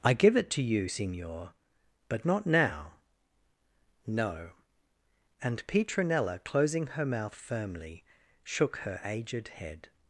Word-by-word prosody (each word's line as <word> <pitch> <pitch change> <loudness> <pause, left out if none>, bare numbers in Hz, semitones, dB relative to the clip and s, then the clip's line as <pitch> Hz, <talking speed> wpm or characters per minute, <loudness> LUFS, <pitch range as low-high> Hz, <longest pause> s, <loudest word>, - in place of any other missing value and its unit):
I 125 - +7
give 205 - +8
it 235 -8 +3
to 140 - +1
you 110 -6 +1
Signor, 90 -4 -6 0.5
but 115 +4 -4
not 195 +3 +2
now; 130 - +4 1.1
"No," 105 -7 -3 0.9
and 120 -3 -3
Petronella 170 - +1
closing 150 +3 +2
her 150 +2 -3
mouth 110 -5 -3
firmly 90 -9 -8 0.4
shook - - 0
her - - -7
aged 115 +3 -5
head. 80 0 -13
115 Hz, 120 wpm, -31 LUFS, -, 1.1 s, give